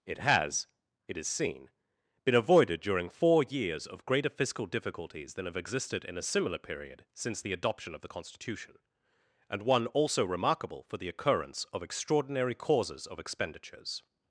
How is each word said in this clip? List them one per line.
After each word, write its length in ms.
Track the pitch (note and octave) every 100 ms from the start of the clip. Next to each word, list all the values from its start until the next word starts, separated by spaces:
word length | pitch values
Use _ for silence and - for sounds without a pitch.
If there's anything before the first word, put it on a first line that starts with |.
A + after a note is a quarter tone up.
It 120 | - E2
has, 500 | A2+ A2 D2 - - _ _ _ -
it 100 | D#2
is 100 | D2+
seen, 420 | - B2+ C2+ C2+ _ _ _ _ _
been 120 | -
avoided 460 | A#2+ A2+ F3 A#2+ E2+
during 280 | G2+ F#2 F2
four 340 | - E3+ E3
years 420 | C3+ C#3 F#2+ D#2 -
of 180 | B2
greater 240 | - C3 C#3+
fiscal 360 | - C3+ -
difficulties 680 | G2 A2+ - - E2 E2 C#2+
than 100 | -
have 120 | F2+ F2
existed 480 | E2+ B2+ - F#2+
in 120 | - F2
a 60 |
similar 340 | - - E3+ E2
period 480 | - D2+ C#2 B1+ _
since 280 | - B2 G#2
the 120 | G#2
adoption 420 | F#2 A2+ G#2+ -
of 60 | D#2
the 60 | -
Constitution, 680 | F2+ - - - G2+ - - _ _ _ _ _ _ _
and 140 | G2+
one 240 | A2 B2+ A#2
also 380 | C#3 D3+ -
remarkable 600 | G2 F2+ A#2+ D#3+ - C#2+ _
for 100 | G#2+
the 120 | F2+
occurrence 560 | - D3 G#2 C#2 - -
of 100 | G2
extraordinary 720 | F2 - - D3+ C3+ C#3 B2+
causes 500 | A#2 - C#3+ G2 D2+ -
of 120 | E2
expenditures. 840 | - - F2+ D2 - - - - _ _ _